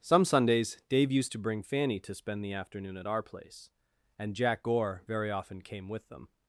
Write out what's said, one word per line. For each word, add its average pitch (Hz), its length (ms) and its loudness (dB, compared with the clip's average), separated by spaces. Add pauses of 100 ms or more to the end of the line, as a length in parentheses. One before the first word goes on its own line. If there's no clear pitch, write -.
Some 180 220 6
Sundays 117 640 4
Dave 135 240 4
used 135 220 2
to 117 40 -6
bring 107 240 -4
Fanny 135 420 -2
to 98 120 -10
spend 104 300 -8
the 98 100 -6
afternoon 95 440 -8
at 92 100 -10
our 107 160 -2
place, - 480 -18 (440)
and 107 200 -6
Jack 117 280 0
Gore 107 460 0
very 107 240 -2
often 98 300 -6
came 95 260 -12
with 107 220 -10
them. - 180 -16 (220)